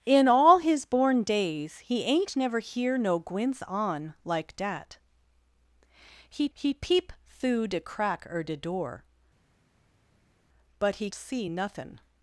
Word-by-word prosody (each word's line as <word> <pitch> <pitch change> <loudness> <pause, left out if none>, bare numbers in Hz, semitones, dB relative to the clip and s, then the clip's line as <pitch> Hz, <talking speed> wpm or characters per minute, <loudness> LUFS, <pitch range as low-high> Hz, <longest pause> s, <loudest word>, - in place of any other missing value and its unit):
In 270 +2 +7
all 290 +9 +10
his 320 -5 +1
born 255 -1 +3
days 165 -8 -2
he 245 -3 -3
ain't 325 - +1
never 255 -3 0
hear 245 +3 -2
no 185 -8 +1
gwines 220 +11 -4
on 175 -6 -4
like 165 -2 -4
dat. 195 -1 -7 1.3
He 295 -1 -2
he 285 -1 -2
peep 360 +5 0 0.2
thoo 235 -3 -2
de 180 -4 -3
crack 205 +5 -4
er 170 -1 -5
de 160 0 -6
door, 170 - -7 1.8
but 200 -1 +1
he 210 -2 -6
see 245 -9 -6
nothin'. 190 +4 -7
220 Hz, 135 wpm, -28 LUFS, 180-265 Hz, 1.8 s, all